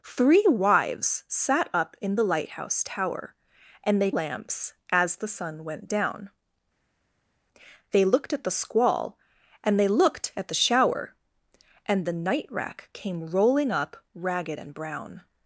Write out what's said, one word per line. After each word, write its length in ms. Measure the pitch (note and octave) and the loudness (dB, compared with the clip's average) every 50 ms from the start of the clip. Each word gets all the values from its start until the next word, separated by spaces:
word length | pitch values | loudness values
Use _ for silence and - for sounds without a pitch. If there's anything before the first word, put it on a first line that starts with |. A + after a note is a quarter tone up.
| _ | _
Three 420 | - - - B3 C4+ D#4+ G4 G#4 | -12 0 2 6 8 8 8 8
wives 760 | G4+ B3+ G3 F#3+ G3+ G3+ E3+ A2+ D#2 D#2 - - - - - _ | 6 4 4 4 4 4 4 4 0 -4 -4 -4 -4 -4 -6 _
sat 420 | _ - - - - C4 D#4+ - - - | _ -8 -6 0 0 0 0 0 0 0
up 220 | F3 E3 - - _ | -2 -2 -2 -6 _
in 140 | - G3 G3 | -4 -2 0
the 80 | A3 A3+ | 0 2
lighthouse 600 | F#3+ E3+ D#3+ - - - - - - - - - | 2 0 -2 -2 -6 -10 -12 -8 -6 -6 -6 -6
tower, 520 | - - - F#3+ F3 - - - - _ _ _ _ _ _ - - - - - | -8 -4 -4 -4 -4 -4 -6 -10 -12 _ _ _ _ _ _ -20 -20 -20 -4 0
And 180 | G#3 G#3 G3+ | 2 2 4
they 100 | G3+ F#3+ | 2 2
lamps 640 | A#3 G3 D#3+ D3 C3+ - - - - - - - _ _ _ - | 0 0 -2 -2 -6 -8 -8 -10 -12 -10 -10 -14 _ _ _ 0
as 260 | F#3 F3+ F3+ F3 - | 2 2 2 2 -2
the 100 | _ A3 | _ -8
sun 380 | G#3+ - - F#3 D#3+ D#3 D#3 D#3+ | -8 -8 -8 -8 -8 -8 -8 -10
went 240 | D#3+ D#3 - - F3 | -10 -10 -10 -6 -4
down; 400 | G#3 G#3 F#3+ C#3+ - - G3+ G3 _ _ _ _ _ _ _ _ _ _ _ _ _ _ _ _ _ _ _ _ _ _ _ _ _ - - - - _ _ _ | -2 0 0 -2 -4 -8 -14 -16 _ _ _ _ _ _ _ _ _ _ _ _ _ _ _ _ _ _ _ _ _ _ _ _ _ -20 -20 -20 -20 _ _ _
They 100 | - G3+ | 2 4
looked 300 | F#3+ F#3+ G#3 D4 - - | 6 6 4 2 2 -2
at 100 | D#4 C#4 | -6 -4
the 80 | - F#3 | -4 -6
squall, 640 | - - - - - A3 B3 A3 - - - - - _ _ _ _ _ _ _ _ _ | -4 -4 -8 -2 0 2 2 4 2 0 -4 -6 -10 _ _ _ _ _ _ _ _ _
and 160 | - G#3+ G#3 G3+ | 0 0 2 4
they 80 | G3+ | 4
looked 460 | G3 G3+ C4 F#4+ D#4 - - - - _ | 4 4 4 4 2 2 -2 -12 -8 _
at 140 | G3+ F#3+ - | -10 -8 -6
the 100 | - - | -2 -2
shower, 560 | - - A#3+ B3+ B3 E3 - - - - _ _ _ _ _ _ _ _ _ _ _ _ _ _ _ | 0 2 4 4 4 2 0 -4 -8 -12 _ _ _ _ _ _ _ _ _ _ _ _ _ _ _
And 180 | - G#3 G3 E3+ | 0 0 0 0
the 80 | E3+ | -2
night 360 | E3+ E3+ E3 F3+ A3 D#4 - - | -4 -2 0 0 -2 -2 -4 -6
rack 380 | B3+ - - - - - - _ | -8 -6 -6 -8 -10 -16 -20 _
came 340 | _ - - G3+ F3+ E3+ E3 | _ -10 -8 -8 -6 -6 -6
rolling 440 | D#3+ E3+ F#3+ G3+ A#3+ C4+ C#4+ D4 B3+ | -2 0 2 4 4 4 2 0 0
up 240 | F#3+ C#3+ D3 - - - _ _ | -2 -2 -4 -4 -8 -20 _ _
ragged 460 | _ E3+ F3 F#3 F3+ F3+ E3 D#3+ D3+ | _ -8 -6 -4 -4 -4 -4 -6 -8
and 160 | - - C#3+ C#3+ | -8 -10 -14 -10
brown. 480 | D3+ D#3 D#3 D3+ C#3+ - - F3+ F#3 _ _ _ _ _ | -10 -10 -8 -8 -10 -12 -12 -16 -18 _ _ _ _ _